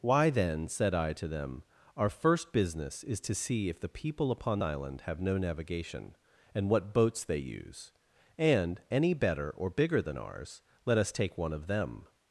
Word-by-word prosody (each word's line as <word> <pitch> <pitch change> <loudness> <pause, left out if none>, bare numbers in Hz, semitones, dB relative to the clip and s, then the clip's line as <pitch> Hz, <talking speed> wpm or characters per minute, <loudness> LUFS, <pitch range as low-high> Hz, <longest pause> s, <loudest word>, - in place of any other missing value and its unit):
"Why 140 +6 +6
then," 85 - +1
said 100 +2 +1
I 80 -3 +1
to 80 - -6
them, 70 -5 -7 0.3
"our 105 -1 +2
first 165 +7 +3
business 80 - -1
is - - -4
to - - -2
see 105 -7 0
if 85 0 -7
the - - -5
people 155 -3 -2
upon 110 -3 -1
island 70 -5 -4
have - - -6
no 95 +1 +1
navigation, 85 -2 -5 0.4
and 100 0 0
what 105 -2 +3
boats 115 -1 +4
they 95 - -2
use; 65 -3 -10 0.5
and, 110 - +4
any 160 +9 +4
better 80 - 0
or 95 +1 -4
bigger 150 - +3
than 75 -4 -6
ours, - - -11 0.2
let - - +4
us - - +3
take - - -1
one 80 -3 -2
of 75 +1 -7
them." 100 -11 -3
95 Hz, 185 wpm, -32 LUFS, 80-120 Hz, 0.5 s, Why